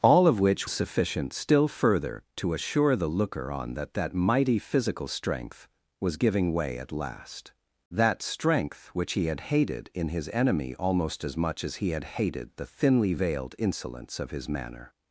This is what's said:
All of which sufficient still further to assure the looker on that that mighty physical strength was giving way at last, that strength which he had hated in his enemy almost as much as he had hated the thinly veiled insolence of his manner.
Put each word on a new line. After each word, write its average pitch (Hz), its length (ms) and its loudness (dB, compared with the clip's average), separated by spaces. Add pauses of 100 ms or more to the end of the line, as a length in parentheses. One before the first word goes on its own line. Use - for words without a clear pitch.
All 165 240 8
of 120 120 4
which 98 300 4
sufficient - 640 -2
still 147 340 4
further 73 540 0 (140)
to 85 180 -2
assure 143 420 2
the 85 140 0
looker 80 420 -2
on 64 220 -6
that 73 220 -8
that 78 180 -2
mighty 113 460 2
physical 113 480 -2
strength - 600 -6 (320)
was 87 160 0
giving 95 380 2
way 69 240 -2
at 67 140 -10
last, 69 640 -8 (360)
that 107 320 2
strength - 720 -2
which 87 200 -2
he 87 120 2
had 78 260 -4
hated 87 440 0
in 82 140 0
his 78 200 -2
enemy 90 460 0
almost 87 480 0
as 69 120 -4
much 82 280 -2
as 76 140 -6
he 95 120 -2
had 78 140 -2
hated 76 540 -4
the 69 100 -8
thinly 117 480 2
veiled 76 440 -2
insolence 62 600 -4
of 69 120 -6
his 69 180 -6
manner. 60 440 -6 (180)